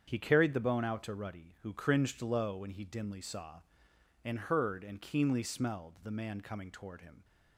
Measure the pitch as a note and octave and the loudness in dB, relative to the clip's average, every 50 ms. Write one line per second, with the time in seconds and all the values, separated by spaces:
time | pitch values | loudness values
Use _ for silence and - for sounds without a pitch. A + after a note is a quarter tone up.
0 | _ - B2 A2 - - D3+ D#3 E3 D#3 C3+ B2+ A2 B2 B2 A#2+ A#2 A2+ A2+ G#2+ | _ -4 -4 -4 4 6 8 8 8 6 4 2 2 2 2 2 0 0 -2 -4
1 | - - G#2 G2 G#2 F#2+ F2 F2 E2 F2 F2+ _ - A2 F#2+ - - - C#3 C#3 | -4 -8 -6 -6 -6 -8 -8 -12 -18 -20 -20 _ -8 -8 -8 0 2 4 6 6
2 | C#3 B2+ - - B2 A2+ A#2+ A#2 A2 G#2 F#2+ F#2+ G2 G2 F#2 F#2+ G#2 F#2 - A#2 | 4 2 0 -4 -2 0 0 0 0 0 -2 -4 -6 -8 -8 -8 -10 -8 -6 -6
3 | G#2+ G2+ G2 F#2+ F#2 - - G2+ E2 D#2 D#2+ E2+ - _ _ _ - _ _ _ | -6 -4 -6 -8 -8 -8 -8 -8 -10 -10 -14 -18 -20 _ _ _ -20 _ _ _
4 | _ _ _ _ _ A#2 A#2 A2+ G2+ - E3 D#3+ B2+ G#2+ F#2+ F#2 G2 G2+ G2+ G2+ | _ _ _ _ _ -4 -4 -4 0 2 2 4 4 2 0 -4 -8 -10 -10 -10
5 | - - - D3 C#3+ C#3+ C3 A#2+ A2 - - - B2+ A#2+ A2 F#2+ E2 D#2+ E2 F2+ | -10 -2 2 4 4 6 4 2 0 -2 -2 0 0 0 0 -4 -8 -12 -16 -10
6 | - A2 G#2+ G#2+ A2+ A2 G#2 G2+ F#2+ - A2+ G#2 F#2+ F#2 - - - F#2+ F2+ F2 | -8 -6 -4 -4 -4 -4 -4 -6 -6 -6 -8 -8 -8 -10 -12 -12 -12 -12 -12 -12
7 | F2 E2+ E2 - - _ _ _ _ _ _ | -16 -18 -20 -20 -20 _ _ _ _ _ _